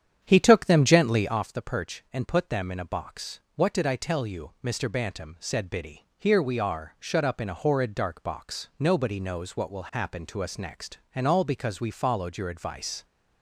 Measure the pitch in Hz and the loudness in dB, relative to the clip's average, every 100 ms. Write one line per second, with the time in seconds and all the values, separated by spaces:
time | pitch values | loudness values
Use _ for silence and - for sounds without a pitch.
0 | _ _ - 185 - 220 - 165 135 165 | _ _ 6 8 10 8 8 6 8 6
1 | 123 113 98 110 98 - - 113 82 - | 6 2 2 -2 -4 -8 -6 -6 -6 -12
2 | _ 131 120 175 - 107 92 92 87 92 | _ -8 -2 -2 -2 -6 -4 -6 -6 -6
3 | - - - - _ - 196 - 147 131 | -8 -14 -14 -14 _ -2 0 0 -2 -4
4 | - 160 113 90 73 _ 127 - 123 123 | -2 -2 -2 -6 -10 _ -6 -4 -4 -4
5 | 110 - 78 82 - 123 95 95 78 73 | -6 -8 -14 -12 -6 -4 -4 -8 -8 -18
6 | _ _ 202 208 131 123 101 80 78 _ | _ _ 2 2 2 -2 -2 -4 -8 _
7 | - 165 143 - 107 85 151 139 123 104 | -4 0 0 -2 -6 -2 0 0 0 -2
8 | 98 - - 80 - - - _ 147 180 | -4 -4 -8 -8 -10 -14 -14 _ 0 2
9 | 120 101 92 87 90 - 90 98 87 123 | 0 -4 -4 -6 -6 -6 -6 -8 -8 -6
10 | 95 85 82 104 90 - 92 - - - | -6 -6 -8 -6 -6 -8 -10 -12 -16 -18
11 | _ 131 131 185 151 135 120 95 113 - | _ -4 0 2 0 -4 -4 -4 -6 -2
12 | 131 113 90 101 90 82 90 73 - - | -2 -2 -4 -6 -8 -6 -10 -10 -12 -12
13 | _ _ _ _ | _ _ _ _